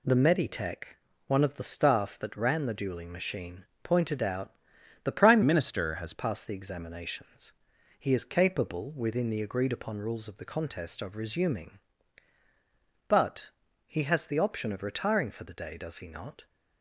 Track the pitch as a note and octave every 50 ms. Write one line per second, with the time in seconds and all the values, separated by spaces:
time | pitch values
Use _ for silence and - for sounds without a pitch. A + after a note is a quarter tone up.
0 | _ C3 B2+ B2 C3 D#3 F3+ F#3+ C#3+ - - - G#2 F2 - _ - - - _
1 | _ _ _ _ _ _ C3+ C3+ D3 C#3 - - - - - - - C#3+ B2 G#2+
2 | G2+ - - - - G#2 - G#2+ A2 B2 D3 E3 D3 B2 G#2+ - G#2+ F#2+ F2+ E2+
3 | E2+ E2+ F2 F2 - - - G2 F2 F2 F2 F#2 - _ _ _ _ - F3 F3+
4 | E3 - D3+ B2 A#2 G2 F#2 F#2 G2 - _ _ _ _ _ _ - - - _
5 | _ - - - G3+ A3 A#3+ A3+ G3+ C3+ E3 E3 B2 - - G2+ E2+ D#2+ D#2+ E2+
6 | F2 E2 - - - A#2 G#2 - - - G#2 F#2+ G2 F#2+ F#2 F2 E2 E2 E2+ F2
7 | F2 - - - - _ _ _ - - _ _ _ _ _ _ _ _ _ _
8 | - C3+ C3 A#2 - _ - F3 F#3 F#3 F#3 - A#2 - E2+ F2 G2+ C#3 D#3 C#3
9 | A#2 A2+ G#2+ B2 A#2+ A2+ A2 G#2+ G#2+ G2+ - B2 B2+ C3 B2 - - A2+ G#2+ G#2
10 | G#2 A2+ A#2 A2+ G#2+ G#2+ G2 - A2+ - - D#3 D#3+ C#3 - F#2 E2+ E2 - -
11 | G#2+ F#2 G2+ G#2+ A2 G#2+ - E3+ F#3 F3 C3 F2 E2 - - - _ _ _ _
12 | _ _ _ - _ _ _ _ _ _ _ _ _ _ _ _ _ _ _ _
13 | _ _ G#3 F#3+ B2+ - - - - - _ _ _ _ _ _ _ _ - D#3
14 | C#3+ C#3 E3+ D3+ - - D3 D3 F#3 G#3+ - - - A2+ G2+ F#2+ G2+ G2+ - -
15 | - G3+ A3 G#3 D3 G2+ - - - - F2 - F2+ D2+ D#2+ D#2+ F2+ E2+ - -
16 | F#2 E2+ D#2+ D#2+ F2+ C#3+ - - - _ _ _ _ _ _ _